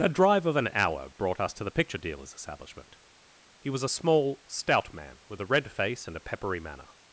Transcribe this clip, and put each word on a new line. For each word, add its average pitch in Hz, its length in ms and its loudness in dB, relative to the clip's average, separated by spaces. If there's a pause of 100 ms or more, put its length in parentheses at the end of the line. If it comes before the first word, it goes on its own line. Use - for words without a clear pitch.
A - 80 4
drive 185 380 6
of 156 80 2
an 127 180 2
hour 80 360 0
brought 92 300 -2
us 95 140 0
to - 100 -10
the 101 60 -4
picture 160 300 -2
dealer's 71 340 -8
establishment. - 640 -16 (600)
He - 100 -6
was 131 140 -2
a 135 40 -2
small, 143 640 2
stout - 460 0
man 73 240 -14 (100)
with 98 140 -10
a 98 40 -2
red 131 240 2
face 107 380 -4
and 82 80 -10
a 80 60 -10
peppery 95 400 -6
manner. 73 260 -14 (260)